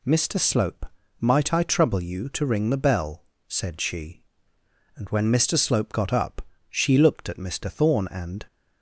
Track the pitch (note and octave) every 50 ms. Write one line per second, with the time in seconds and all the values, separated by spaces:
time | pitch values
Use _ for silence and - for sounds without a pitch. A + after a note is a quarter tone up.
0 | _ B2+ D#3 D#3+ - - - G3+ - - - B2+ G2 E2+ - _ - - - _
1 | _ _ _ _ A#2 A#2 B2+ D3 C#3+ - - E3+ E3+ E3 - - E3 B2+ G2+ F#2
2 | F2 F2 F2+ F2+ A2 C#3 - - D3+ C3+ A#2 G2+ G#2+ A2 C3+ C#3 C3+ C#3+ A#2+ F#2
3 | D#2 D#2 D#2 - _ _ _ _ _ _ - - - F#2 D#2+ - - - - E2+
4 | D#2 D#2+ E2+ - _ _ _ _ _ _ _ _ _ _ _ _ _ _ _ -
5 | G#2 - G#2+ G#2+ G#2+ A2 A#2+ B2 - - - - - - B2 G#2+ G#2+ _ - -
6 | G2+ F#2 B2 A#2 E2 - _ - - - - _ _ _ - - - - C3 C3+
7 | D3+ D3+ - - - - F2 - F#2 F#2 - - - F#2+ - - D3+ D#3+ D3 G#2+
8 | F#2 - - F#2 F2 E2+ F2+ G#2 - _ _ _ _ _ _ _